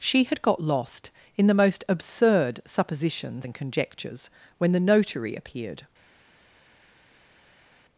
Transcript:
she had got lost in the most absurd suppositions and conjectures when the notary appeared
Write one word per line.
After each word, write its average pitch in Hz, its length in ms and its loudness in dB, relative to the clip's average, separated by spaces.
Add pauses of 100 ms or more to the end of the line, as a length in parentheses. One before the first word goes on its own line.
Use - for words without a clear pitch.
she 262 200 4
had - 180 -2
got - 180 2
lost 147 520 -4 (240)
in 202 100 4
the 208 80 6
most 196 340 4
absurd 175 760 2
suppositions 135 800 -4
and 123 100 -12
conjectures - 760 -6 (260)
when 175 140 2
the 180 80 2
notary 180 560 2
appeared - 540 -10 (2000)